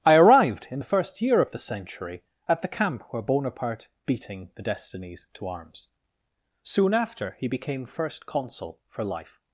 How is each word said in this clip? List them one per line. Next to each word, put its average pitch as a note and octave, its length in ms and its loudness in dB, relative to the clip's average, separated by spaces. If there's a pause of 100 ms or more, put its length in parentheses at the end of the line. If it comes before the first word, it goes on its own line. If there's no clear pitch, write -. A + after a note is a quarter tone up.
I D#3+ 120 8
arrived, E3+ 560 8
in C3 80 -6
the C#3 80 -6
first - 360 -2
year A#3 200 4
of C#3 120 2
the C3+ 80 -12
century, F2+ 640 -8 (260)
at E3 120 2
the - 60 -6
camp E3+ 440 -4
where A#2 100 -4
Bonaparte B2 640 -4 (180)
beating G2 500 -6
the - 80 -14
destinies F#2 720 -8
to G2 120 -10
arms: E2+ 420 -12 (760)
soon G3 300 0
after, A3 460 -4
he B2+ 80 -4
became C3 380 -6
First - 400 -8
Consul A2+ 640 -8
for - 180 -8
life. E2+ 340 -8 (160)